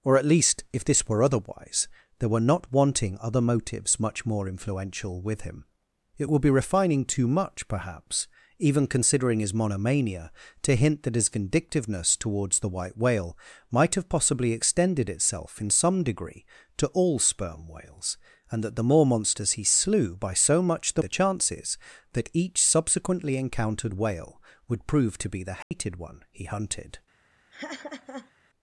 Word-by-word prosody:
Or 135 0 +5
at 135 - +1
least 155 0 +5
if 130 - -4
this 145 - +4
were 110 0 0
otherwise, 130 -7 0 0.3
there 115 - -1
were 115 +1 +1
not 140 +3 +1
wanting 130 -8 +2
other 120 +2 -1
motives 110 -4 0
much 110 +2 -4
more 105 -4 -3
influential 95 -1 -8
with 105 +1 -6
him. - - -15 0.5
It 145 0 -4
would 145 -3 +3
be 150 - +4
refining 145 0 +2
too 125 -3 0
much, 190 +10 -2
perhaps, - - -5 0.3
even 145 -4 +2
considering 125 -3 +3
his 105 -2 -3
monomania, 105 - -2 0.3
to 140 - +4
hint 150 +3 +2
that 125 -4 -4
his 110 -5 +4
vindictiveness 110 - 0
towards 100 -4 0
the 105 - -4
White 90 +1 -9
Whale 110 -8 -1 0.3
might 160 +5 +3
have 195 - -4
possibly 130 -7 +2
extended 135 - +2
itself 100 +3 -2
in 105 - -5
some 175 - +4
degree 110 - -8 0.3
to - - 0
all 180 -8 +1
sperm 80 -7 0
whales, 80 - -7 0.3
and 115 -2 -4
that 110 - -7
the 115 - -2
more 150 +4 +6
monsters 105 -5 +2
he 105 - -9
slew 180 - +4
by 95 0 -7
so 150 - +5
much 165 -3 0
the 160 - 0
the - - -4
chances 190 0 0 0.4
that 120 - -5
each 180 +3 0
subsequently 165 -3 +3
encountered 115 -5 -4
whale 100 -5 -5 0.3
would 120 - -6
prove 120 - 0
to - - -5
be 100 -3 -9
the 95 0 -10
hated 90 - -8
one 85 -2 -17
he - - -15
hunted. 105 0 -8
120 Hz, 160 wpm, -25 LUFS, 100-150 Hz, 0.5 s, more